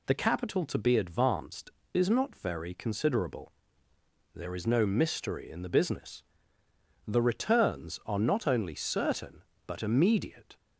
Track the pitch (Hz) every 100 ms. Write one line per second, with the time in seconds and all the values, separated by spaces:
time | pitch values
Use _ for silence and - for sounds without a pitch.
0 | - 135 220 262 220 190 160 120 123 120
1 | 87 85 127 90 67 - - _ _ -
2 | 185 247 269 - 95 82 85 90 120 107
3 | 156 123 85 69 - _ _ _ _ _
4 | _ _ _ - 87 90 95 120 104 101
5 | 160 - - 80 - 82 90 131 180 90
6 | - - _ _ _ _ _ _ _ _
7 | - 117 120 - - 233 165 71 - -
8 | - 101 117 220 - 123 92 - - 196
9 | 285 - 71 - _ _ - 87 104 120
10 | 185 220 - - - - _